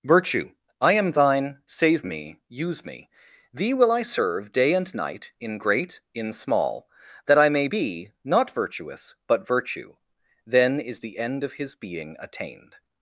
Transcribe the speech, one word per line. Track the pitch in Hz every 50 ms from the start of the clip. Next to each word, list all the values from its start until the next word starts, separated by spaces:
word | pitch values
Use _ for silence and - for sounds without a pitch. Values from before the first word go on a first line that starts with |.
| -
Virtue, | 131 165 180 180 - - 107 71 - _ _ _ _ _ _
I | 131 - -
am | 110 98 123
thine, | 151 147 143 139 139 139 139 143 139 _ _
save | - - - 165 160 165 151 -
me, | 92 82 78 76 76 82 _ _ _
use | 120 127 160 175 160 - -
me; | - 65 60 - _ _ _ _ _ _ _ _ _
thee | - 123 190 233 269
will | 254 247 226
I | 226 240
serve, | 226 - - - 107 90 85 95 104 104
day | - 127 127 143
and | 175 185 185 - -
night, | 104 78 71 82 101 - - _ _
in | 117 110 110 104
great, | - 104 101 123 175 180 - - _ _ _
in | 117 110 110
small, | 107 - - 135 123 98 76 62 53 - _ _ _ _ - - - - _
that | - 143 147
I | 151 151
may | 147 143 139
be, | 135 202 220 165 110 90 82 87 - _ _ _
not | 127 165 226 262 -
virtuous, | - 123 104 87 - - 85 71 69 - - - - _ _
but | - 117 101 -
virtue," | - 123 127 - - - - 58 - _ _ _ _ _ _ _ _ _ _ _
then | 113 120 127 127 127 135 147
is | 117 120 117 -
the | - 113 -
end | - 117 120 135 139
of | 139 131 -
his | - 143 135 -
being | _ - 95 87 82 78 78 78 -
attained. | - - - - 98 73 58 50 - _ - _ _ _ _ _